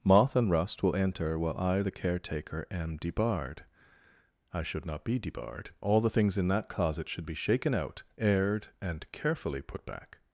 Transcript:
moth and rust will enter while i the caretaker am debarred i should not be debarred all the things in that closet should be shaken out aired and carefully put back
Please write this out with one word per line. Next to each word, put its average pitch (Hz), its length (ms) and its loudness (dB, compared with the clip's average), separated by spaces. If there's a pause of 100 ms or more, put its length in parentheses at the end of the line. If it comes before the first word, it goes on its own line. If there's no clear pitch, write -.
moth 98 320 6
and 117 140 4
rust 85 320 2
will 90 140 2
enter 87 420 0
while 80 200 -2
i 92 260 2
the 98 80 0
caretaker 85 800 -4
am 80 260 -4
debarred 85 680 -2 (840)
i 85 120 -4
should 80 220 -6
not 78 180 -6
be 120 160 0
debarred 58 500 -8 (100)
all 107 220 4
the 113 80 2
things 104 300 2
in 90 100 2
that 101 220 0
closet 82 400 -2
should 82 160 -8
be 80 80 -8
shaken 123 400 0
out 78 300 -4 (140)
aired 101 520 2 (100)
and 85 320 -8
carefully 80 500 -4
put - 240 -10
back - 340 -14 (140)